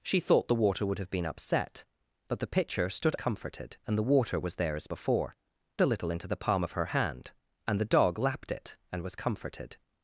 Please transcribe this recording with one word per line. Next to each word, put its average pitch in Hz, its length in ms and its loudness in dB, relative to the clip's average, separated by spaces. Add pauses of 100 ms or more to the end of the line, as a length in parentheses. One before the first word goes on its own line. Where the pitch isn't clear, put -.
She - 160 2
thought 160 280 4
the 117 160 4
water 101 220 4
would 98 140 0
have 95 120 -6
been 87 140 0
upset, - 580 -2 (440)
but 117 120 -2
the - 140 -4
pitcher 95 360 0
stood - 280 0
comforted - 680 -6
and 107 120 0
the 110 120 0
water 127 300 4
was 87 160 -2
there 80 200 0
as 78 120 -6
before. 85 500 -2 (440)
A 165 100 4
little 90 200 -2
into 85 180 -4
the 95 80 -2
palm 98 260 0
of 87 100 -4
her 85 140 -2
hand 85 460 -4 (340)
and 104 140 0
the 107 120 0
dog 107 260 4
lapped - 320 -4
it - 260 -8 (160)
and 87 100 -4
was 92 140 -6
comforted. - 600 -6 (280)